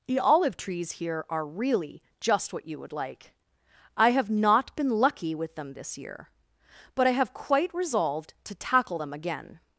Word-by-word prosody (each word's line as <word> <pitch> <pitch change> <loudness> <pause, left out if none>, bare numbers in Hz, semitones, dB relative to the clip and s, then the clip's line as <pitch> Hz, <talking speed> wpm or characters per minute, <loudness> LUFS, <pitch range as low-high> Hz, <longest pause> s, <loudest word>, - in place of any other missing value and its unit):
The 255 +1 +1
olive 305 +1 +5
trees 175 -3 -5
here 165 -2 -5
are 160 -1 -2
really 195 - -2 0.2
just - - +1
what - - -8
you - - -8
would - - -13
like. - - -8 0.6
I 225 +2 +7
have 255 -4 +1
not 215 +3 +4
been 290 -3 0
lucky 220 - +2
with 160 +1 -7
them 145 -3 -9
this 135 - -9
year; - - -13 0.7
but 255 -1 +5
I - - +6
have 255 -2 +1
quite 290 +6 +1
resolved 220 - -1
to 205 - -9
tackle 220 -4 +2
them 150 -2 -7
again. 165 +1 -7
210 Hz, 180 wpm, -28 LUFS, 160-260 Hz, 0.7 s, I